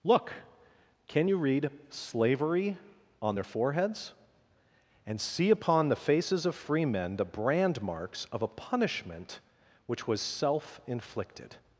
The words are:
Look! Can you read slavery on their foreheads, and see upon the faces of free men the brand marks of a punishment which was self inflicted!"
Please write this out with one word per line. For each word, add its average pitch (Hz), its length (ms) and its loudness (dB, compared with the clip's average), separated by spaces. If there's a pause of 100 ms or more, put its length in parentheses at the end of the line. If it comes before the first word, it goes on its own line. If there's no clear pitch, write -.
Look! - 300 4 (720)
Can 160 220 4
you 196 80 4
read 143 340 2 (200)
slavery 156 880 2 (420)
on 107 160 0
their 98 100 -2
foreheads, 147 720 -2 (920)
and 107 160 -4
see - 280 0
upon 165 380 4
the 127 80 4
faces 165 500 2
of 165 100 0
free 156 300 0
men 95 300 0
the 98 100 0
brand 143 560 0
marks 87 500 -6
of 113 100 -4
a 110 60 0
punishment - 920 -6 (460)
which - 220 -6
was 107 120 0
self - 680 -4
inflicted!" - 680 -8 (220)